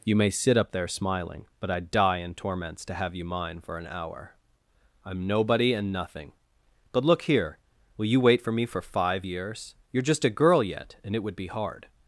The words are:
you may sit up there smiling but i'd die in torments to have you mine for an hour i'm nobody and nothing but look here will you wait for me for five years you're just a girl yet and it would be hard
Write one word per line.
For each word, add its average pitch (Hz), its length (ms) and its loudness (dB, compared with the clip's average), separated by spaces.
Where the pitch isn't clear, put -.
you 107 120 2
may 104 160 4
sit 123 260 2
up 104 140 2
there 90 160 -4
smiling 90 580 -4
but 92 100 -6
i'd 87 220 -4
die 95 260 4
in 87 160 -8
torments 90 520 -6
to 92 100 -8
have 90 180 -4
you 90 100 -6
mine 85 380 -6
for 82 160 -10
an 85 80 -10
hour 82 480 -10
i'm 95 220 -6
nobody 113 460 2
and 101 180 -2
nothing 82 400 -8
but 127 140 0
look 165 180 4
here 98 360 0
will 107 80 -4
you 117 140 4
wait 123 220 8
for 113 100 -2
me 117 140 0
for 92 160 -6
five 92 460 -2
years 92 500 -10
you're 127 100 0
just 151 220 2
a 131 60 4
girl 147 340 4
yet 78 400 -8
and 104 120 -4
it 110 80 -2
would 101 120 -6
be 92 120 -8
hard 104 400 -8